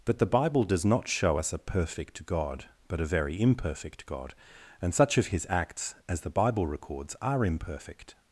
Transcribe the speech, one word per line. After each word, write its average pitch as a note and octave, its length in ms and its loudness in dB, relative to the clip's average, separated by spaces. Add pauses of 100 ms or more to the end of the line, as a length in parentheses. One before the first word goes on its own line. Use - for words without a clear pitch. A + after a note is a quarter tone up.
But A#2 140 0
the A#2+ 80 4
Bible C3+ 380 4
does F2+ 200 2
not G#2+ 240 4
show D#2+ 300 2
us D#2 160 -2
a F2 60 -6
perfect - 680 -4
God, D2+ 400 -2 (200)
but E2+ 140 -4
a E2 60 0
very D#2 340 0
imperfect A2+ 640 0
God, C2+ 280 -8 (460)
and F2+ 140 0
such C#3 240 4
of - 100 2
His F2 220 -2
acts - 440 -4 (140)
as F2 120 -4
the - 100 -8
Bible G#2 360 2
records C#2+ 540 -8
are C3 240 0
imperfect. - 720 -4 (180)